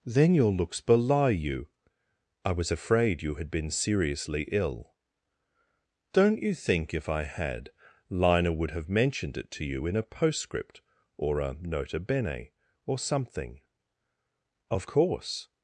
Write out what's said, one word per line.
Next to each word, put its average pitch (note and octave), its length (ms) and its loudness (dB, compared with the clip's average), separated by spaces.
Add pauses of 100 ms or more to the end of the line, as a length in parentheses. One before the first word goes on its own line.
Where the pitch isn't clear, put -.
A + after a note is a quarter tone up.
Then C#3+ 280 6
your A#2+ 180 6
looks F2+ 300 -2
belie A#2+ 560 4
you. C#2 320 -4 (760)
I F#2+ 100 0
was E2+ 180 -2
afraid G#2+ 500 2
you D2+ 140 -2
had D#2 160 -8
been D#2 180 -2
seriously D#2 800 -2
ill.'' C#2+ 440 -2 (1160)
Don't G#3 280 6
you G#3 140 -2
think E2+ 360 0
if D#2 160 -4
I D#2 160 -2
had C2+ 460 -6 (400)
Lina F2 420 4
would D#2+ 200 -2
have D#2+ 180 -8
mentioned G#2 480 0
it - 140 -10
to - 140 -8
you C2+ 200 -4
in F2+ 100 -2
a A2 80 -2
postscript, - 800 -4 (360)
or D2 220 0
a C#2 220 -4
nota D#2+ 380 -4
bene, F2+ 500 -4 (380)
or C3 100 -4
something?'' D#2 640 -6 (1120)
Of - 160 -2
course.' - 640 -2 (140)